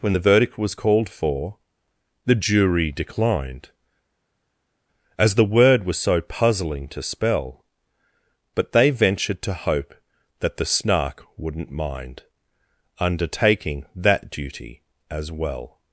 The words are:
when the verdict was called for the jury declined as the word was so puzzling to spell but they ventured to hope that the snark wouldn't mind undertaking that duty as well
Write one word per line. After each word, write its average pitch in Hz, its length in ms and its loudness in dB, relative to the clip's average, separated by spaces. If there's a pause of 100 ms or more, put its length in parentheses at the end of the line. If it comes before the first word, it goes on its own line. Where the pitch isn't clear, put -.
when 101 140 0
the 90 60 0
verdict 104 380 4
was 107 180 -4
called 107 360 2
for 76 480 -6 (680)
the 123 100 4
jury 92 560 2
declined 71 800 -4 (1500)
as 98 160 4
the 113 100 6
word 117 400 6
was 90 140 -2
so 87 240 2
puzzling 85 680 -2
to - 120 -10
spell 76 600 -4 (920)
but - 180 -4
they 127 200 4
ventured 101 500 0
to 95 120 -4
hope 76 400 -4 (460)
that - 180 -4
the - 80 -2
snark 80 600 -2 (100)
wouldn't 78 340 -8
mind 65 520 -8 (760)
undertaking 87 840 0 (120)
that 95 340 0
duty 69 520 -12 (280)
as 78 220 -8
well 69 480 -8 (140)